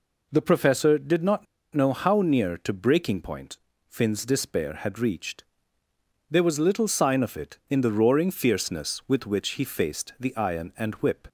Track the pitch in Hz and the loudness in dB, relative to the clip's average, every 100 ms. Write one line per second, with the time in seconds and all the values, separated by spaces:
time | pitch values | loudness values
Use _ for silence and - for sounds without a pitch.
0 | _ _ _ 147 - 175 143 127 156 151 | _ _ _ -2 2 4 4 4 4 2
1 | 139 170 180 208 _ _ _ 147 135 127 | 2 0 2 -2 _ _ _ 0 0 2
2 | 180 208 180 135 95 85 - 95 117 165 | 2 2 4 2 0 -4 -6 -2 2 2
3 | - 95 - 71 67 - _ _ _ - | 0 -4 -6 -12 -12 -20 _ _ _ -2
4 | 113 104 117 135 - 92 73 82 104 98 | -2 0 -2 -4 -2 -4 -4 -6 -8 -2
5 | 117 82 - - _ _ _ _ _ _ | -2 -2 -10 -14 _ _ _ _ _ _
6 | _ _ _ 165 170 147 165 202 220 - | _ _ _ 2 2 2 0 2 -2 2
7 | 143 131 120 - 104 - _ 139 117 104 | 2 2 0 -4 -12 -16 _ 0 2 4
8 | 113 143 185 - 127 98 - 82 - - | 4 4 0 0 0 0 -2 -6 -8 -10
9 | - 131 104 101 - - - - 85 - | -4 -4 0 -4 -4 -6 -8 -2 -4 -4
10 | - - 123 113 98 82 87 - 110 101 | -12 -8 -8 -4 -4 -4 -8 -6 -8 -2
11 | 139 - - | -4 -4 -10